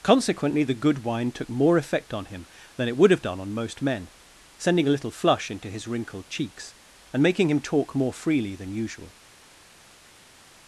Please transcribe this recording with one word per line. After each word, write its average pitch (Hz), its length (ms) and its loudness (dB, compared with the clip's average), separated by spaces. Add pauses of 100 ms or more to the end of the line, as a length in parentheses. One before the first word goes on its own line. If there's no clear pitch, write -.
Consequently 151 600 2
the 131 100 0
good 131 320 0
wine 120 260 -2
took - 180 -10
more 139 280 4
effect - 360 -2
on 101 120 -6
him 90 220 -12 (280)
than 123 120 -2
it 123 100 -2
would 185 140 8
have 170 100 4
done 95 180 -6
on 95 120 -8
most 113 320 -6
men, 120 260 -2 (480)
sending 175 300 2
a 143 40 4
little 139 200 0
flush 143 400 0
into 98 180 -10
his 107 180 -10
wrinkled 113 400 -8
cheeks, - 460 -8 (400)
and 131 80 2
making 175 300 4
him 147 100 2
talk 143 320 0
more 131 200 0
freely 117 420 -2
than 95 180 -10
usual. 104 420 -8 (1500)